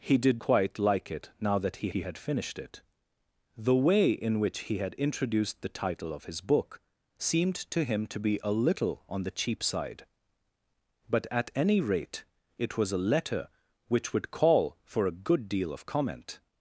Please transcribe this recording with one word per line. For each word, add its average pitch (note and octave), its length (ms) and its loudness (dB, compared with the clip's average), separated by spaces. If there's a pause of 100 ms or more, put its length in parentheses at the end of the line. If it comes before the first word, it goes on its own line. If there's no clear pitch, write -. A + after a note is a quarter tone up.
He C3+ 140 4
did A#2+ 240 4
quite A2 400 2
like G2+ 340 2
it D2+ 200 -8 (100)
now G#2 160 2
that F#2+ 200 -2
he G2+ 120 -4
he F#2+ 120 -2
had F2+ 160 -8
finished - 420 -4
it. - 220 -14 (760)
The A#2+ 160 4
way D#3+ 360 4
in A2 300 0
which G2+ 200 0 (100)
he G2+ 80 0
had F#2+ 160 -4
introduced A#2 680 -2
the - 160 -8
title E2+ 380 -4
of D2 100 -12
his D#2+ 160 -8
book A2 400 0 (380)
seemed F3 360 0
to - 300 -2
him G#2+ 220 -2
to - 120 -8
be G#2 240 0
a G#2 80 -2
little A2+ 560 0
on G2 140 -4
the F#2 100 -4
cheap - 320 -6
side, C#2 440 -6 (1040)
but A#2 200 0
at A#2+ 240 -2
any G3 260 2
rate - 440 -2 (320)
it A#2 220 -4
was G2+ 120 0
a F#2+ 180 0
letter A#2 400 -2 (400)
which A#2 260 0
would - 160 -2
call C3 520 4
for G2+ 240 -2
a F2 120 -2
good B2+ 280 0
deal F#2 280 -2
of - 100 -14
comment. A2+ 560 -6 (200)